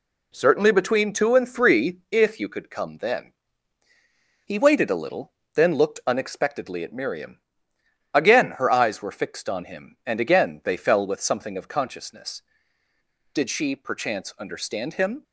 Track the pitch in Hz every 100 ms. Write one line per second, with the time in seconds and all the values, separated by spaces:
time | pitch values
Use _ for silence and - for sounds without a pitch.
0 | _ _ _ - 123 - 208 196 185 220
1 | 208 208 214 254 247 240 240 120 147 180
2 | _ 220 220 - 101 - - - 87 78
3 | 110 101 - _ _ _ _ _ _ _
4 | _ _ _ _ _ 208 285 302 127 90
5 | 76 98 143 _ _ - 175 139 151 -
6 | - 127 131 - 143 - 95 87 82 127
7 | 135 82 64 71 _ _ _ _ _ _
8 | _ 143 160 240 190 - 127 123 117 101
9 | 101 - 139 - - 92 87 76 65 _
10 | - 110 117 180 113 76 104 90 - 107
11 | 98 98 - 113 107 95 - 147 127 -
12 | - 104 - - _ _ _ _ _ _
13 | _ _ _ - 123 - 147 135 - 104
14 | 135 101 - - 98 87 - 107 135 165
15 | 190 269 _